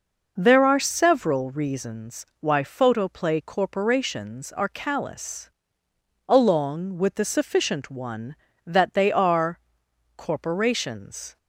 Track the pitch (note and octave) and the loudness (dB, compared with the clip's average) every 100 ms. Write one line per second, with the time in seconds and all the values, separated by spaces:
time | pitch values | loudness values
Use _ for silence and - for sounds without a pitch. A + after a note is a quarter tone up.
0 | _ _ _ - F#3 C4 C4+ C#4 - - | _ _ _ 2 6 6 6 2 0 2
1 | E4+ D4+ E3 C3+ C3 C#3 C#3+ C3+ A#2 A2+ | 4 4 2 0 -2 -4 -2 -4 -6 -10
2 | A2 - - _ D3+ D3 C3+ - B3+ A3+ | -12 -16 -20 _ 0 0 0 2 4 4
3 | F#3+ - E3 D#3+ - - F#3+ G3 G#3+ C4 | -2 -2 0 0 -2 -4 -4 -2 0 0
4 | B3+ A2+ G2+ A#2+ C#3 - G3 - D4 C#4 | -2 -8 -10 -12 -12 -6 -6 -4 -6 -4
5 | D#3 - - - - _ _ _ _ _ | -6 -10 -12 -14 -16 _ _ _ _ _
6 | _ _ - B3+ A3+ D#3+ C#3 D#3 F#3+ F3 | _ _ 4 6 6 2 0 -4 -8 -2
7 | F#3+ - G#3 - - F#4+ - D#3 - C3+ | -2 -2 -2 -2 0 -2 -2 -6 -6 -10
8 | B2 A2 A#2 D3+ _ _ - F3+ F3 - | -8 -8 -10 -14 _ _ 0 2 2 0
9 | G3 - F#3 E3+ D#3+ F3 _ _ _ _ | 0 2 2 2 -2 -6 _ _ _ _
10 | _ - - D3+ E3 F3 A3+ A#3+ C#3+ A2 | _ -14 -6 -4 -4 -2 0 -2 -6 -10
11 | G2+ - - _ | -12 -16 -16 _